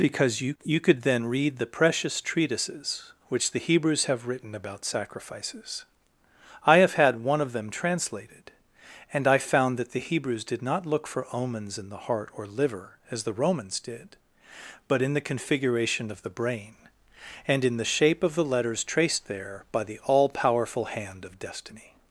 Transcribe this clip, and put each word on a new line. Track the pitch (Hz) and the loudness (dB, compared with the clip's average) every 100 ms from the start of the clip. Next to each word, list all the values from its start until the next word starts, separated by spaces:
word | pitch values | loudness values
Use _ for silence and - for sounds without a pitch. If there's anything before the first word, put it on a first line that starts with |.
"Because | 151 - 135 110 | 0 2 0 2
you | 131 - | -6 -6
you | - 160 | -2 2
could | - 139 | 4 4
then | 135 123 | 4 2
read | 117 131 147 127 | 0 0 0 -2
the | 117 - | -6 4
precious | 165 - 156 - | 4 4 -4 -6
treatises | - - 151 113 - 151 - - - _ _ | -2 0 0 -2 -4 -6 -8 -8 -10 _ _
which | 123 - | 0 0
the | 120 | -2
Hebrews | - 165 156 147 | 2 4 4 0
have | - 123 | 0 -2
written | 120 127 110 | -2 -8 -8
about | 104 101 101 | -10 -10 -8
sacrifices. | - 113 98 - - 110 - 226 - - - _ _ _ _ _ - - | -4 -4 -6 -10 -12 -12 -10 -12 -12 -14 -14 _ _ _ _ _ -20 -2
I | - 165 | 6 8
have | 180 | 8
had | - 143 117 | 6 4 4
one | 120 151 | -2 0
of | 139 | 0
them | 120 107 | -4 -6
translated, | - 175 175 - 104 110 - - _ _ _ - - - | -4 -2 -2 -4 -8 -14 -20 -20 _ _ _ -20 -20 -6
and | 143 131 | 0 4
I | 135 | 4
found | - 147 131 123 | 4 2 2 0
that | 120 | -4
the | 139 | -6
Hebrews | - 165 135 113 | -2 -2 -2 -6
did | - 117 | -4 -6
not | 120 175 165 | -4 -4 -2
look | 151 | -2
for | - - - | -2 -8 -6
omens | 120 127 113 104 104 | -4 -4 -6 -8 -10
in | 98 | -12
the | 101 - | -12 -2
heart | 113 107 | -2 -2
or | - 104 | -12 -10
liver | 107 143 98 98 - _ | 0 0 -2 -12 -20 _
as | 117 | -6
the | 113 | -6
Romans | 104 156 170 95 - | 0 0 0 -4 -10
did, | - 117 190 - _ _ _ - - - _ | -8 -14 -16 -20 _ _ _ -20 -18 -20 _
but | 135 | 2
in | 135 | 2
the | 147 - | 0 -2
configuration | 131 - 143 131 117 113 - 110 | -6 0 2 2 2 0 -2 -6
of | 98 | -8
the | - | -10
brain, | - 120 117 104 - - _ _ - - - - | -4 -4 -4 -10 -20 -20 _ _ -20 -20 -8 0
and | 135 | 2
in | 127 117 | 4 2
the | |
shape | 107 - 151 165 | -2 4 4 4
of | 175 | 0
the | 156 | 0
letters | 151 127 117 113 | 0 0 0 -4
traced | - - 165 - - | -2 0 2 0 -4
there | 98 98 98 - | -8 -8 -14 -4
by | 113 | -4
the | 104 107 | -4 -6
all | - 139 139 | 4 4 4
powerful | - 131 120 113 127 | 4 2 4 0 -4
hand | 107 - 101 95 | -4 -6 -10 -12
of | 92 92 | -16 -14
destiny." | 98 - - 110 - _ _ | -12 -12 -14 -20 -20 _ _